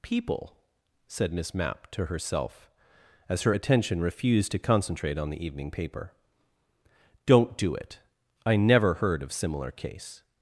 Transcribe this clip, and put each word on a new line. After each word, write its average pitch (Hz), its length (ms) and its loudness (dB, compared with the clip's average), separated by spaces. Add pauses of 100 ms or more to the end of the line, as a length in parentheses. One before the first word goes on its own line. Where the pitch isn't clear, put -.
"People," - 560 -4 (500)
said 85 260 -4
Miss 85 200 -4
Mapp 82 380 -4
to 95 140 -4
herself, - 640 -6 (600)
as 92 140 0
her 110 100 4
attention 104 500 2
refused 104 520 0
to 101 60 -4
concentrate 80 600 0
on 76 120 -4
the 76 140 -8
evening 69 260 -8
paper, - 420 -8 (1120)
"don't 120 320 6
do 87 160 -2
it. - 260 -12 (460)
I 113 100 4
never 104 380 6
heard 85 280 -2
of 71 100 -12
similar 73 380 -6
case." - 520 -14 (200)